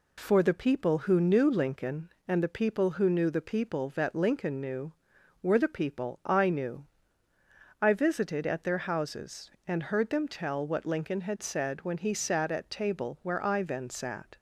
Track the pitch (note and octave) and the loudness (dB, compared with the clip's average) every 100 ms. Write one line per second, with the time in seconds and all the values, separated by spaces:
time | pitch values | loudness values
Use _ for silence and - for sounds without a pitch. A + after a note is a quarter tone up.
0 | _ - - G3+ F3+ E3+ C4 C4 E3+ D#3 | _ -18 4 4 4 2 2 2 2 0
1 | - F3+ F3 G#3 C#4+ G#3+ C3+ C3+ B2+ D3 | 4 4 6 6 6 4 0 -2 -6 -6
2 | E3 _ - F3+ E3+ - A3 G#3+ F#3+ E3 | -10 _ -2 0 0 0 -2 2 0 4
3 | G3 F3 E3+ D#3 - A3 A#3 D3+ C3+ D#3+ | 2 4 2 0 -2 -4 -2 -4 -4 -2
4 | D#3 D#3 F#3+ C#4 E3+ C3+ C3+ C3 D3+ _ | -2 0 0 0 -2 -4 -4 -6 -8 _
5 | _ _ _ _ F3+ A3 D4+ - D3 - | _ _ _ _ 2 2 2 0 -4 -2
6 | B2 - - F#3+ F#3+ D#3 B2 C3 D3 _ | -8 -6 0 4 4 2 -2 -8 -16 _
7 | _ _ _ _ _ - - _ G#3+ G#3 | _ _ _ _ _ -20 -20 _ 2 4
8 | D#4 D#4 G3 D3+ D#3 E3 - F3+ F#3+ E3 | 2 2 -2 -2 -2 -2 -2 -2 -2 -2
9 | D3+ - C3+ - - _ - F3 D3+ G#3 | -2 -6 -12 -14 -18 _ -4 -4 0 0
10 | A3 D4+ D4 - D#3+ C#3+ D3 D#3+ D#3+ D#3+ | 0 0 -2 -6 -4 -4 -2 -2 -2 -4
11 | D#3 F#3+ F#3 G#3 - D#3+ C#3 C#3 F3+ F3 | -2 -4 -4 -6 -4 -2 -2 -4 -6 -4
12 | G#3+ G3+ - E3 D#3 D#3 - - G#3 F#3 | -4 -4 0 0 0 -4 -8 -4 -4 -2
13 | A#2+ D3 F3+ F3+ G3+ G3+ F3+ B2+ B2+ - | -6 -6 -6 -2 0 -2 -2 -4 -6 -8
14 | B2+ G#2 - - | -8 -8 -12 -20